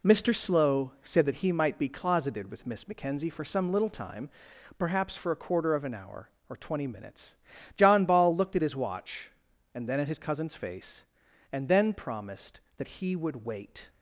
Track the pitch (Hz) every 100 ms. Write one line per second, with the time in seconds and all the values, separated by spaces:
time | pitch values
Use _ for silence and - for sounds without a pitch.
0 | 190 208 - 226 - 170 151 135 131 -
1 | - 170 143 - 185 170 156 - 139 -
2 | 180 175 139 107 98 107 - 110 - 214
3 | 139 139 165 - 147 196 180 180 110 -
4 | 92 104 143 - - - - - 170 190
5 | 190 - 180 151 - 175 160 151 139 107
6 | 95 - - _ _ 135 - 151 139 107
7 | 104 - - - _ - - - 196 202
8 | 180 180 175 170 190 180 151 135 113 92
9 | - - - _ _ _ _ 123 117 139
10 | 143 156 - 147 160 - 92 92 - -
11 | _ _ _ _ _ 135 135 185 214 208
12 | - 110 101 98 - - _ _ 139 -
13 | 185 180 160 135 113 104 101 - - _